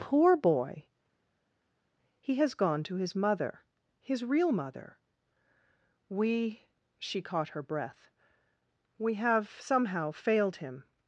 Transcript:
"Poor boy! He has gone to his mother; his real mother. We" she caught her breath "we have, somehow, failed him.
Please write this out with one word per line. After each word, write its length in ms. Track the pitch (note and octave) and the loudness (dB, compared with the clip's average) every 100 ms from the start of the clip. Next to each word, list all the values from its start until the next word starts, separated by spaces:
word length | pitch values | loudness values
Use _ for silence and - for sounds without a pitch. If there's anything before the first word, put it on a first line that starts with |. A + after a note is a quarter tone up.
"Poor 340 | - C#4+ E4+ | 2 4 6
boy! 520 | F4 F3 C#3+ C3 - - _ _ _ _ _ _ _ _ _ _ _ _ _ | 6 4 2 -2 -8 -18 _ _ _ _ _ _ _ _ _ _ _ _ _
He 140 | - | -4
has 180 | C4 D4 | 2 0
gone 300 | - F#3 D3+ | 2 0 0
to 140 | D3+ F#3 | -2 -4
his 180 | F3+ | -4
mother; 480 | F#3+ G#3 G3 C3+ - _ _ _ _ | 0 0 0 -2 -6 _ _ _ _
his 240 | - C4 | -6 -4
real 300 | A#3+ D4 F4 | 0 0 2
mother. 460 | G3+ C3+ - - - _ _ _ _ _ _ _ _ _ _ _ | 0 -2 -10 -18 -20 _ _ _ _ _ _ _ _ _ _ _
We" 580 | G3 A3 A#3 A3+ G#3+ _ _ _ _ | -2 0 0 -2 -6 _ _ _ _
she 240 | - G3 | -8 -8
caught 280 | - F3 D3+ | -4 -4 -4
her 120 | D3+ | -8
breath 480 | C#3+ D3+ A#2+ - _ _ _ _ _ _ _ _ _ _ | -6 -6 -6 -12 _ _ _ _ _ _ _ _ _ _
"we 160 | A3 | -4
have, 380 | G#3 A#3 A3+ G#3 - | 0 2 2 0 -14
somehow, 480 | - C4 A#3 F3+ D#3 | 0 0 2 -2 -4
failed 460 | - - A3 G3+ | -4 0 2 2
him. 300 | - C#3 C3 - _ | -2 -12 -12 -18 _